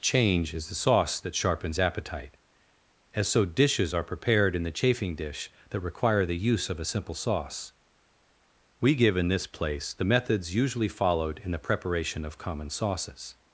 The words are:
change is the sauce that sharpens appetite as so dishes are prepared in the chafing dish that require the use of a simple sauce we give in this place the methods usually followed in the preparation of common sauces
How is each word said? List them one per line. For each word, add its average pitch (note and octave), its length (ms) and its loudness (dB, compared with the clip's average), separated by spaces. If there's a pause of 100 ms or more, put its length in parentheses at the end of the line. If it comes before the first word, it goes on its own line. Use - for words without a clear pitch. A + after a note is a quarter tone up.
change F#2 540 4
is D#2+ 120 -6
the F2+ 80 -10
sauce G#2 440 4
that F2+ 160 -8
sharpens E2+ 420 0
appetite D#2 580 -2 (760)
as G#2 140 0
so A2 180 4
dishes F#2 480 2
are E2+ 100 0
prepared G2 520 2
in F2 80 0
the E2+ 80 -2
chafing A2 440 0
dish D2 360 -8 (180)
that G#2+ 100 -4
require G2 460 2
the F2 120 -2
use G#2 340 0
of E2 80 -4
a D#2+ 60 -6
simple - 300 -4
sauce - 600 -4 (1040)
we C3+ 140 4
give A2 240 6
in F2 100 2
this F#2 180 2
place D2+ 460 -6
the - 140 -4
methods G#2 480 0
usually A#2+ 340 0
followed E2 560 0
in F2+ 80 -4
the E2 60 -2
preparation E2+ 680 -2
of D2+ 140 -10
common D2+ 320 -8
sauces - 680 -6 (180)